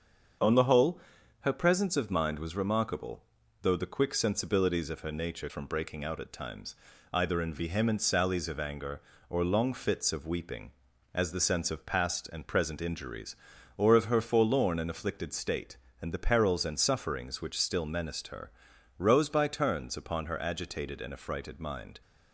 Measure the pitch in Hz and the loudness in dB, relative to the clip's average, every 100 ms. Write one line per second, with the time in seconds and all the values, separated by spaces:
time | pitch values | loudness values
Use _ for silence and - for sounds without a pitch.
0 | _ _ _ _ 107 120 127 127 147 175 | _ _ _ _ 6 6 8 8 6 0
1 | - - _ _ 139 131 170 180 196 151 | -16 -20 _ _ -2 2 2 4 2 0
2 | 104 87 78 76 80 90 98 110 110 73 | 0 2 2 -2 -4 -2 2 2 0 -4
3 | 60 58 _ _ _ _ 95 90 87 - | -6 -10 _ _ _ _ 2 2 0 0
4 | 135 - 107 98 82 98 92 85 73 80 | 0 2 0 -2 0 2 4 2 -2 -6
5 | 78 78 85 - 73 - 71 78 80 78 | -6 -4 -4 -6 -8 -8 -4 -4 -4 -6
6 | 73 80 60 - 60 52 50 - - - | -6 -6 -8 -10 -10 -10 -14 -18 -20 -20
7 | _ 90 90 87 82 76 82 95 113 107 | _ -2 0 0 -2 -2 -2 0 0 0
8 | - 92 92 90 80 73 73 73 71 71 | 2 2 2 0 -2 -4 -6 -6 -8 -8
9 | - - _ 87 87 104 127 123 - 92 | -14 -20 _ -2 2 2 2 -2 -2 0
10 | - 78 76 85 82 60 55 _ _ _ | -2 -4 -4 -4 -4 -10 -12 _ _ _
11 | _ - 90 87 - 87 82 80 - 95 | _ -2 -2 0 0 0 0 -6 -2 -2
12 | 90 - - 80 - 95 80 76 85 80 | 0 -4 -8 -12 0 0 0 -2 -4 -4
13 | 65 57 53 - - - - - 107 113 | -6 -10 -12 -16 -20 -20 -18 0 6 6
14 | 104 120 113 117 110 135 101 82 82 - | 6 0 4 4 4 4 2 0 -4 -4
15 | 104 - 82 - - 80 - - - _ | -6 -4 -8 -6 -2 -4 -4 -18 -20 _
16 | 85 85 - 117 101 87 82 76 - 131 | -6 0 2 4 4 2 -2 0 0 0
17 | - 65 64 - 80 - - 90 78 85 | -2 -6 -6 -8 -6 -4 -2 -2 -2 -4
18 | 80 - - - - - - - _ - | -4 -8 -10 -12 -14 -18 -20 -20 _ 0
19 | 95 131 151 151 147 - 139 82 62 - | 4 4 4 0 0 0 -2 -2 -6 -10
20 | - 80 78 82 82 85 85 - 69 69 | -4 -4 -2 -4 -4 -4 -6 -6 -6 -6
21 | 65 69 - 73 71 71 78 67 50 - | -8 -10 -6 -6 -6 -10 -8 -8 -12 -20
22 | _ _ _ | _ _ _